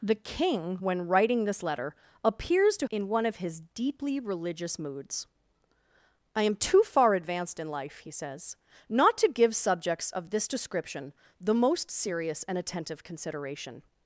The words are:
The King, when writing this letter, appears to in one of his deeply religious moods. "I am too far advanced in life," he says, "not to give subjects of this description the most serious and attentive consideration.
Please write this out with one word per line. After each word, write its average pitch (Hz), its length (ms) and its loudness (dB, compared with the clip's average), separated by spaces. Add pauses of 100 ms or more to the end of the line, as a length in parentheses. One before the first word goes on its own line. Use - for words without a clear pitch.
The 214 140 0
King, 202 640 -2
when 180 280 -2
writing 220 360 4
this 202 180 -2
letter, 151 320 -4 (300)
appears 381 540 4
to 269 120 -2
in 202 180 -2
one 226 180 0
of 220 100 0
his 165 260 -6 (120)
deeply 277 460 -4
religious 170 580 -4
moods. 143 480 -8 (1080)
"I 214 80 2
am 214 120 2
too - 280 6
far 240 300 6
advanced 175 460 -4
in 156 100 -6
life," 143 300 -8
he 156 120 -16
says, - 440 -10 (340)
"not 294 280 4
to 427 100 4
give 233 280 4
subjects 175 560 0
of 175 180 -8
this 208 180 -2
description 160 680 -4 (260)
the 208 140 2
most 247 360 2
serious 165 540 -2
and 185 140 -2
attentive 165 460 -6
consideration. 143 800 -8 (220)